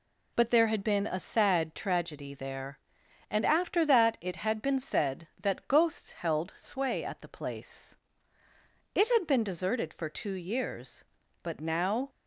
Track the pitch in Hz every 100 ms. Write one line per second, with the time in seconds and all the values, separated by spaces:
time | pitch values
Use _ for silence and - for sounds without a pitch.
0 | _ _ _ - 226 233 226 220 214 202
1 | 202 185 - 233 202 175 160 - 202 180
2 | 175 143 143 139 135 135 135 135 _ _
3 | _ _ _ 214 226 320 359 339 302 254
4 | 226 - 185 180 214 220 269 269 - 180
5 | 143 143 165 - 202 190 _ 285 339 -
6 | - - 170 151 180 - - - 269 196
7 | 113 - 151 - 143 113 - - - -
8 | _ _ _ _ _ _ _ _ _ -
9 | 427 466 359 262 202 170 185 240 175 -
10 | 156 - 208 190 175 247 170 107 131 -
11 | _ _ _ _ 175 160 160 165 180 226
12 | 269 _